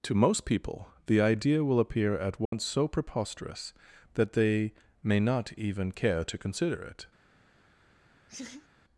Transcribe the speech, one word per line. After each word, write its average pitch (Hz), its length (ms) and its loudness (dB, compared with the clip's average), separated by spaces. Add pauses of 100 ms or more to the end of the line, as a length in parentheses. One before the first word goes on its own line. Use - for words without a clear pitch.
To - 120 -2
most 123 300 4
people - 460 -4 (140)
the 107 160 4
idea 113 420 2
will 135 160 2
appear 104 380 0
at 95 220 -4
once 110 260 -4
so 143 220 0
preposterous - 840 -6 (420)
that 113 180 2
they 107 400 2 (300)
may 104 160 4
not 117 340 0
even 98 380 -4
care 87 320 0
to - 140 -6
consider 104 440 -2
it. - 240 -16 (1900)